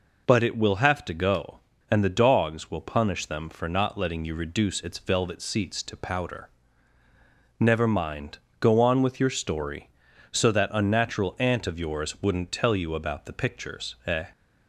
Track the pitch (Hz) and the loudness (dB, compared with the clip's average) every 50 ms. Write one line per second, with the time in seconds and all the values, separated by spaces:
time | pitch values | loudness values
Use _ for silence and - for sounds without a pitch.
0 | _ _ _ _ _ - 127 117 113 117 - 113 107 104 98 95 131 147 143 - | _ _ _ _ _ 6 6 6 6 2 0 2 2 2 2 4 4 2 2 2
1 | - - 85 80 92 95 98 85 - - - - _ _ _ _ _ _ 110 107 | -4 -8 -4 0 2 2 2 0 -2 -8 -16 -20 _ _ _ _ _ _ 2 2
2 | 101 95 92 113 117 131 135 104 82 78 78 78 - - 87 78 - - - 120 | 2 2 4 6 6 6 6 6 2 0 -4 -10 -10 -8 -8 -8 -8 -2 0 0
3 | 113 101 87 - - - 76 78 80 80 - - 85 82 85 95 104 - - 98 | 0 0 -2 -4 -6 -8 -8 -8 -8 -10 -8 -8 -6 -2 0 0 -2 -2 -2 -4
4 | 95 82 82 82 80 80 80 80 85 80 87 113 107 95 - - - 90 - - | -4 -4 -4 -4 -4 -6 -4 -6 -6 -4 0 0 0 0 0 -4 -8 -8 -12 -10
5 | - - 92 92 92 90 85 - - - - 113 95 - - - - - - - | -4 0 0 0 0 -2 -6 -10 -10 -4 -4 -4 -4 -4 -8 -10 -10 -10 -12 -12
6 | - - 92 90 87 80 - - - _ _ _ _ _ _ _ _ _ _ _ | -8 -6 -4 -6 -6 -8 -10 -14 -16 _ _ _ _ _ _ _ _ _ _ _
7 | _ _ _ _ _ _ _ _ _ _ _ _ 113 113 117 110 117 113 107 92 | _ _ _ _ _ _ _ _ _ _ _ _ 4 4 4 4 2 0 0 0
8 | 82 78 76 73 71 76 - - _ _ _ _ - 117 110 113 120 123 127 131 | -2 -4 -8 -10 -12 -14 -16 -20 _ _ _ _ 2 4 6 6 4 4 4 4
9 | 131 127 - - 131 131 - - - - 82 76 73 73 73 76 - _ _ _ | 2 0 0 0 -2 0 0 -4 -6 -4 -4 -4 -4 -6 -8 -12 -14 _ _ _
10 | _ _ _ - - _ - - - 117 98 104 98 - - 107 104 101 107 113 | _ _ _ -20 -20 _ -2 2 2 4 4 2 0 0 0 0 2 2 2 2
11 | 117 113 - - 101 90 - - 127 127 123 120 - 95 82 82 85 78 76 73 | 0 0 -2 -2 -2 -2 -2 0 0 0 0 0 -2 -6 -6 -4 -6 -4 -4 -4
12 | 78 - - - 98 101 90 90 90 - - - - 120 107 95 87 80 80 80 | -4 -6 -8 -2 -2 0 0 0 -4 -4 -4 -2 0 0 0 0 -2 -4 -4 -4
13 | 78 85 73 71 _ - - - - 123 - - - - - - - - - _ | -4 -6 -8 -8 _ -14 -8 -6 -6 -6 -6 -8 -12 -12 -12 -12 -14 -14 -14 _
14 | _ 85 85 80 80 - _ _ _ _ _ _ _ | _ -4 -4 -4 -6 -10 _ _ _ _ _ _ _